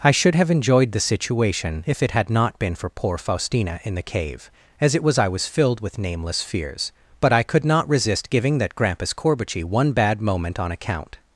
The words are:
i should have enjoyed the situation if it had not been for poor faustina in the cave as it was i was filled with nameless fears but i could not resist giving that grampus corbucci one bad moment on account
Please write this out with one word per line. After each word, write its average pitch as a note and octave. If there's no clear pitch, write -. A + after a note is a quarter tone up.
i D3
should E3+
have E3
enjoyed C3
the A2
situation G2
if -
it C3
had A2
not A2+
been F2+
for F2
poor F2+
faustina F2+
in G#2
the F2+
cave D2+
as D3
it D#3+
was D3+
i G#2
was F#2
filled B2+
with G#2+
nameless E2+
fears -
but C#3
i A#2
could D3+
not D#3
resist B2
giving C3
that G#2
grampus F#2
corbucci A2+
one A#2
bad G#2+
moment F2+
on F2
account -